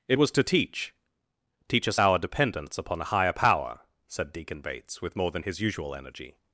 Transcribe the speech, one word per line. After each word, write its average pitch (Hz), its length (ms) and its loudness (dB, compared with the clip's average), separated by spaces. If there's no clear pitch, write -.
"It 131 120 4
was 143 160 4
to 139 100 4
teach - 520 0
teach 120 200 0
us 107 120 0
our 98 220 6
dependence 87 580 -2
upon 85 240 -6
a - 40 -4
higher 92 260 2
power," 71 480 2
said 76 260 -6
Deacon 80 260 -10
Bates, - 420 -12
with - 140 -8
more 90 160 0
than 85 120 -6
his 90 180 -6
usual 78 340 -4
energy. 65 400 -14